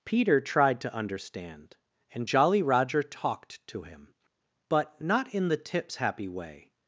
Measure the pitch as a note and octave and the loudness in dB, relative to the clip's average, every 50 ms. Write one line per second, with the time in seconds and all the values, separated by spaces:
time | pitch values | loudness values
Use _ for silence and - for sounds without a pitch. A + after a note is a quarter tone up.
0 | _ - G#3+ A#3+ B3 G3+ D#3 C3+ C3+ - - D#3 C#3 C#3 B2+ A#2+ - B2 - A2+ | _ 0 0 2 4 6 4 4 4 2 4 4 4 4 4 0 -4 -6 -4 -4
1 | G#2+ G2 G2 F#2+ - - - F#2+ F2+ E2+ D#2+ D2+ D2+ _ - _ _ _ _ _ | -4 -4 -4 -8 -10 -12 -12 -12 -12 -12 -14 -16 -20 _ -20 _ _ _ _ _
2 | _ _ - A#2+ A#2+ - - C3 C#3+ E3+ G3+ G#3 E3+ C3+ B2+ B2 C3 B2+ D3+ D3+ | _ _ -8 -8 -4 0 4 4 4 4 4 2 2 2 2 2 2 2 0 -2
3 | C#3 - - - - C3+ A2 - - _ - - _ - - G2+ E2 D#2+ D#2+ D2 | -2 -2 -10 -4 -4 -4 -4 -4 -10 _ -20 -20 _ -12 -12 -12 -12 -12 -18 -20
4 | D2 D2 _ _ _ _ _ _ _ _ _ _ _ _ E3 D3+ D3 - _ _ | -20 _ _ _ _ _ _ _ _ _ _ _ _ _ 0 0 0 0 _ _
5 | D#3 E3 G#3 B3 C4 - - G3 F#3 F3 D#3 - - - - F3 - - - - | -2 0 0 0 -2 -4 -4 -2 0 0 0 -2 -2 -4 -4 -4 -4 -6 -6 -2
6 | C3 G#2+ G2 - G2+ F#2 F2+ F2+ E2+ D#2+ D2+ D2 - _ _ _ _ | -2 -2 -2 -4 -10 -8 -8 -8 -10 -10 -14 -18 -20 _ _ _ _